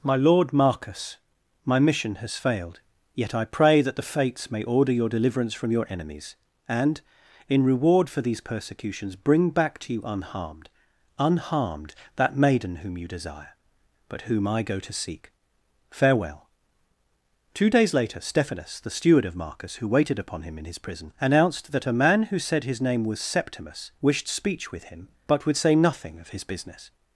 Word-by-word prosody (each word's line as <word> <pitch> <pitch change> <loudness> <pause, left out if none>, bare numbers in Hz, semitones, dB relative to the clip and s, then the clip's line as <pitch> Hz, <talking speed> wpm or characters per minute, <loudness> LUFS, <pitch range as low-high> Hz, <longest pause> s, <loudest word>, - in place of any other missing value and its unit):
My 135 -2 +2
lord 170 +6 +5
Marcus, 135 -4 0 0.5
my 130 0 +2
mission 140 -7 +2
has 115 +4 -8
failed, 95 -10 -4 0.3
yet 120 -1 -4
I 110 -1 -1
pray 155 +2 +5
that 135 - -4
the - - -6
Fates 130 -4 -2
may 110 -3 -5
order 130 +3 +2
your 120 -2 +1
deliverance 120 0 -1
from 120 - -5
your 115 0 0
enemies, 75 -5 -11 0.3
and, 140 +6 0 0.5
in 135 0 +3
reward 160 +8 +4
for 140 - -4
these 115 -2 -3
persecutions, 105 -3 -9
bring 150 - +3
back 160 -1 0
to 125 - -8
you 110 - -4
unharmed 90 -7 -9 0.5
unharmed 140 - -1 0.2
that - - +1
maiden 130 -11 +2
whom 90 -2 -10
you 85 0 -10
desire, 90 -1 -12 0.6
but - - -11
whom 105 -3 -1
I 110 +2 -1
go 95 -2 -5
to - - -13
seek. - - -7 0.6
Farewell." 105 - +1 1.0
Two 205 +2 +3
days 225 -4 +5
later 125 -6 -1
Stephanus, - - -3
the - - -10
steward 165 -8 +5
of 90 -2 -8
Marcus 80 -3 -11
who 110 - -6
waited 140 +5 +2
upon 80 - -9
him 80 -1 -13
in 80 - -13
his 85 +2 -11
prison, 80 -4 -13
announced 150 +3 +3
that 135 - -2
a 125 - -1
man 160 - +5
who 205 -4 -3
said 160 -2 -1
his 130 -1 -5
name 125 -3 0
was 110 -1 -4
Septimus - - -5
wished 145 0 +1
speech 195 -5 -4
with 85 -1 -12
him, 85 +2 -19 0.2
but 150 -1 +2
would 150 -2 +1
say 155 0 +4
nothing 145 - +1
of 85 - -19
his - - -10
business. - - -12
125 Hz, 175 wpm, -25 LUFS, 100-150 Hz, 1.0 s, lord